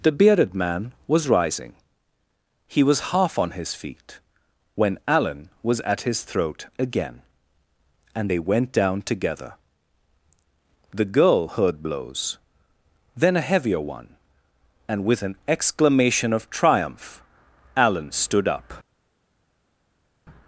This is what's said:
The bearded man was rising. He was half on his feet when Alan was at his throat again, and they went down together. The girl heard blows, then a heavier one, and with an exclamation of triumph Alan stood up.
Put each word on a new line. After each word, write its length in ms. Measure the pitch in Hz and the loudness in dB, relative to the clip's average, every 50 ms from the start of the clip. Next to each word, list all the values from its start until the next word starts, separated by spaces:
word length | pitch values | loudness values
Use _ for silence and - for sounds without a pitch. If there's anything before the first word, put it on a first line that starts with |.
| - | 2
The 80 | 160 | 2
bearded 440 | 147 143 196 208 208 180 139 92 87 | 4 6 6 6 6 6 2 0 0
man 380 | 95 90 87 85 90 107 123 - _ _ | -2 -2 -2 -2 -4 -6 -10 -14 _ _
was 220 | - 147 165 151 143 | 0 0 0 2 4
rising. 440 | 113 90 85 80 - - 65 58 - _ _ _ _ _ _ _ _ _ _ _ _ _ _ _ _ _ _ | 4 4 4 0 -2 -6 -10 -14 -20 _ _ _ _ _ _ _ _ _ _ _ _ _ _ _ _ _ _
He 140 | _ - 147 | _ 0 2
was 300 | 139 139 147 - - - | 4 4 2 0 -2 -2
half 260 | - 185 190 170 - | 0 0 0 0 0
on 140 | - 90 85 | -2 -2 -2
his 240 | - 92 80 - - | -4 -8 -8 -10 -10
feet 440 | - - 73 - _ _ - - - _ _ _ _ _ _ _ _ _ _ _ | -10 -12 -14 -14 _ _ -20 -20 -20 _ _ _ _ _ _ _ _ _ _ _
when 240 | - 107 101 95 - _ | 0 0 0 0 -4 _
Alan 420 | - 151 160 120 82 71 71 78 - _ _ | 0 0 0 0 -2 -6 -10 -16 -20 _ _
was 200 | - 117 120 110 | -2 -2 -2 -2
at 220 | - 101 104 - - | 0 -4 -4 -2 -2
his 200 | 123 113 - - | -4 -4 -4 -8
throat 440 | - - 101 85 78 73 - - - _ - | -4 -2 -2 -2 -2 -4 -10 -16 -16 _ -6
again, 440 | 131 127 117 110 82 65 60 62 _ _ _ _ _ _ _ _ _ _ _ _ _ _ _ _ _ _ _ | -6 -4 -2 -4 -4 -4 -10 -18 _ _ _ _ _ _ _ _ _ _ _ _ _ _ _ _ _ _ _
and 160 | 110 107 98 | -6 -2 -2
they 100 | 92 87 | -2 -2
went 340 | 80 90 101 117 127 127 | 0 0 0 0 0 0
down 280 | - - 98 95 92 98 | 0 0 0 0 -2 -4
together. 540 | 98 - 120 95 92 85 78 73 65 - - _ _ _ _ _ _ _ _ _ _ _ _ _ _ _ _ _ _ _ _ _ _ _ _ _ _ _ - | -4 -6 -6 -4 -4 -6 -6 -6 -12 -18 -18 _ _ _ _ _ _ _ _ _ _ _ _ _ _ _ _ _ _ _ _ _ _ _ _ _ _ _ -4
The 120 | 104 107 | -4 -4
girl 420 | 98 98 135 165 190 143 92 82 | 0 2 4 4 4 4 2 0
heard 380 | 76 - - 101 90 82 76 78 | -2 -2 0 0 0 0 -2 -8
blows, 560 | 78 73 69 64 62 69 - - - - _ _ _ _ _ _ _ _ _ _ _ _ _ _ _ _ | -8 -8 -8 -10 -10 -10 -8 -8 -8 -10 _ _ _ _ _ _ _ _ _ _ _ _ _ _ _ _
then 200 | 123 160 185 180 | 2 2 2 2
a 120 | 175 135 | 0 0
heavier 320 | 127 190 180 127 113 92 78 | 0 -2 0 0 0 -2 -2
one, 360 | 76 71 67 60 60 _ - _ _ _ _ _ _ _ _ _ _ _ _ _ _ | -4 -8 -10 -12 -16 _ -20 _ _ _ _ _ _ _ _ _ _ _ _ _ _
and 180 | - 110 101 95 | -6 -6 -2 0
with 160 | 107 120 - | 0 0 0
an 140 | 101 95 95 _ _ | 0 -8 -8 _ _
exclamation 840 | - 160 - - - - - 156 147 139 131 123 123 - - - 113 113 | -4 -2 -2 -2 -6 2 4 4 4 6 4 4 4 2 0 0 0 -2
of 160 | 113 - _ | -2 -4 _
triumph 720 | - - - 165 135 101 85 71 60 - - - - - _ _ _ _ _ _ _ _ _ _ _ | -4 2 4 4 4 4 0 -4 -8 -16 -20 -20 -20 -20 _ _ _ _ _ _ _ _ _ _ _
Alan 360 | 131 123 113 95 85 76 69 | 2 4 4 2 -2 -6 -6
stood 360 | - - - - - 101 95 | -6 -6 -4 0 0 2 2
up. 260 | 95 73 - - _ - - _ _ _ _ _ _ _ _ _ _ _ _ _ _ _ _ _ _ _ _ _ _ _ _ _ _ _ _ _ - - - _ | 0 -4 -4 -8 _ -20 -20 _ _ _ _ _ _ _ _ _ _ _ _ _ _ _ _ _ _ _ _ _ _ _ _ _ _ _ _ _ -20 -20 -20 _